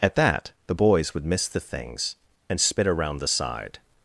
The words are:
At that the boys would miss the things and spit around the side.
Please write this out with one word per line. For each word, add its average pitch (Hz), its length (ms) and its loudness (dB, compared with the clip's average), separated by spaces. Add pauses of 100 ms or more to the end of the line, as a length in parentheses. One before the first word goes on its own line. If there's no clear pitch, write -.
At 98 160 2
that 139 380 0 (140)
the 92 80 -2
boys 92 420 4
would 76 100 -4
miss 87 220 0
the - 140 -4
things - 560 -8 (320)
and 90 120 -2
spit - 260 2
around 80 320 0
the 69 100 -4
side. 58 520 -4 (240)